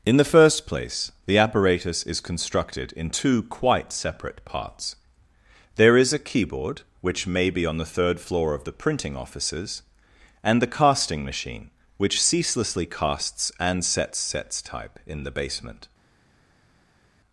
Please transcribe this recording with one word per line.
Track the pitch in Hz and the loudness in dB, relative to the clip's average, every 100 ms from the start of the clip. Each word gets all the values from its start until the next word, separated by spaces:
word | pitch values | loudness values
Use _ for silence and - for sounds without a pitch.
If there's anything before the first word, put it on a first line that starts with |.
In | - 135 | 6 4
the | |
first | 143 165 156 - | 8 8 8 6
place, | - 71 62 - - _ - | -4 -8 -6 -8 -8 _ 2
the | 101 | 4
apparatus | 110 113 95 90 90 82 | 4 4 4 2 0 -6
is | - 85 | -6 -8
constructed | - 85 - 95 82 - 64 | -6 -6 -2 -4 -4 -8 -10
in | - 80 | -8 -6
two | - 139 120 | -2 2 2
quite | - - 127 98 - | -2 -2 0 0 -2
separate | - - 78 - - | -8 -8 -8 -12 -14
parts. | - 71 53 - - - _ _ _ _ _ - _ | -10 -8 -8 -12 -14 -14 _ _ _ _ _ -20 _
There | - 113 123 | 6 8 8
is | 131 | 6
a | 147 | 0
keyboard, | - 127 92 67 80 151 - _ | -2 -2 -2 -2 -6 -8 -16 _
which | 90 87 92 | -4 -4 -2
may | 90 92 | 2 2
be | 92 82 | 2 -2
on | 80 | -2
the | 80 | -4
third | - 87 85 | 0 0 -2
floor | - 87 80 | -2 -2 -2
of | 73 | -4
the | - | -8
printing | - 156 151 78 67 | -4 -4 -4 -8 -10
offices, | 62 - - 76 101 - _ _ _ _ - _ | -12 -8 -8 -6 -10 -12 _ _ _ _ -20 _
and | 104 117 | 0 2
the | 120 | 0
casting | - 147 135 - 78 | 4 4 4 -2 -4
machine, | 67 - 65 57 50 _ _ - | -6 -8 -10 -12 -16 _ _ -2
which | 101 - | 0 2
ceaselessly | - 170 160 127 107 95 82 | 0 0 -2 -2 -2 -4 -6
casts | - 76 71 - - - - | -2 -2 -2 -6 -6 -8 -2
and | 87 92 | -2 -2
sets | 82 - - - | -2 -2 -4 -6
sets | - - - - | -6 -8 -8 -12
type | - 62 53 - | -10 -14 -14 -20
in | - 76 | -12 -10
the | 69 | -8
basement. | 67 69 - 60 55 - _ _ _ _ _ _ _ _ _ _ _ _ _ _ | -8 -8 -8 -12 -18 -20 _ _ _ _ _ _ _ _ _ _ _ _ _ _